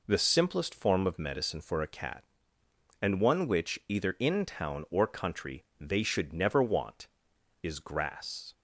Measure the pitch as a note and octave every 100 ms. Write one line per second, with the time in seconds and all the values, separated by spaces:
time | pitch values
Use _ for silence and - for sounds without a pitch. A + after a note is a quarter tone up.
0 | - G2+ - E3 F3+ F#3 E3 - G#2+ F#2+
1 | F#2+ E2+ D2 C#2 - D#2+ - D#2+ D#2 -
2 | B1+ - _ _ _ _ _ _ _ _
3 | G2+ F#2+ A2+ E3+ D#3 F2 - - - G2+
4 | F#2 - C3+ G3+ F#3 - D2+ C#2+ D#2 F2+
5 | A2 - - - C#2 C2 _ _ D2 G2
6 | A2 - D#2 E2 F#2+ C#3 A#2+ F2 A1 _
7 | - _ _ _ _ _ E2 D2+ - D2+
8 | D2 - - - - -